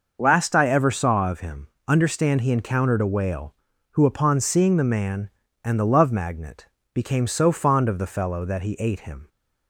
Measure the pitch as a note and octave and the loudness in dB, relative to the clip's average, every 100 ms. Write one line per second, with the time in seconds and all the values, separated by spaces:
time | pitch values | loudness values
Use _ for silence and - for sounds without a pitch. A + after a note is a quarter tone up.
0 | _ - B2+ E3 - E3 C#3 C#3 C3+ - | _ 0 4 4 4 2 4 2 2 0
1 | C3 G#2+ F#2 F2 E2+ C#2+ C#2+ _ - D3+ | 2 2 0 -4 -8 -12 -16 _ 0 2
2 | D#3+ - D3+ C#3 B2 A#2+ - C3 C3 A2+ | 2 0 0 0 0 -2 0 -2 0 0
3 | G#2 G2+ F#2+ D#2 D2 _ _ _ _ - | 0 -2 -2 -4 -10 _ _ _ _ 0
4 | C#3+ - D3 C#3 - E3+ F#3 F3+ C3 A2 | 0 2 0 0 0 2 2 2 2 0
5 | G2 G2 G2+ _ _ _ A#2 A2+ G#2+ C3+ | -2 -4 -8 _ _ _ -4 0 2 4
6 | D3+ A2 E2+ E2 D2+ - - _ _ - | 2 0 -4 -8 -12 -14 -20 _ _ -8
7 | - C3 B2 - E3 D#3+ D3 C3+ A#2+ F#2 | -2 -2 -2 2 0 2 0 2 0 -2
8 | F#2 - F#2 F2 F2 F#2+ G2+ - A2+ G2 | -4 -4 -4 -4 -4 -4 -4 -4 -4 -6
9 | - C#2+ D2+ _ _ _ | -10 -14 -16 _ _ _